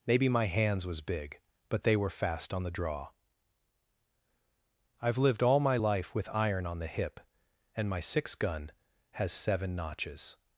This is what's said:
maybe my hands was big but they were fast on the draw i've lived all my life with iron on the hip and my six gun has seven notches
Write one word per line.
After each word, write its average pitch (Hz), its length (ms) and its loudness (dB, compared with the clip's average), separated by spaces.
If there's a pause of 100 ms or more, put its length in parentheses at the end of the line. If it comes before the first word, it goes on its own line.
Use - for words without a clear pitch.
maybe 127 220 4
my 120 180 2
hands 101 400 2
was 82 160 -4
big 76 380 -6 (300)
but 110 140 -2
they 110 120 6
were 101 140 2
fast - 440 -2
on 92 100 -2
the 90 80 -4
draw 80 380 -4 (1900)
i've 120 160 0
lived 131 240 4
all 127 180 6
my 135 180 2
life 107 400 0
with 104 180 -2
iron 101 340 0
on 85 120 -4
the 82 80 -4
hip - 340 -4 (560)
and 107 120 -2
my 92 120 -2
six - 340 -2
gun 78 360 -4 (420)
has 95 180 -2
seven 92 440 0
notches 78 600 -6 (220)